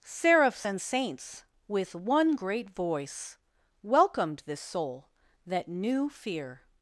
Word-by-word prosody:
Seraphs 320 -10 +5
and 200 -2 -3
saints 255 +7 -4 0.2
with 190 -4 -3
one 290 - +3
great 205 0 -4
voice 165 -7 -5 0.4
Welcomed 250 - +3
this 150 -1 -7
soul 145 -7 -6 0.4
that 180 -1 -3
knew 245 +11 -1
fear. 155 - -8
195 Hz, 115 wpm, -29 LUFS, 165-265 Hz, 0.4 s, Seraphs